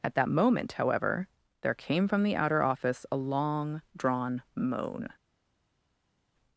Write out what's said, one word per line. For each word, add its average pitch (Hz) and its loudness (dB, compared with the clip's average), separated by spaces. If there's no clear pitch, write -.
At - -4
that 127 2
moment, 196 2
however, 123 0
there 123 0
came 180 0
from 202 2
the 208 2
outer 156 2
office 127 0
a 139 0
long 147 -2
drawn 127 0
moan. - -2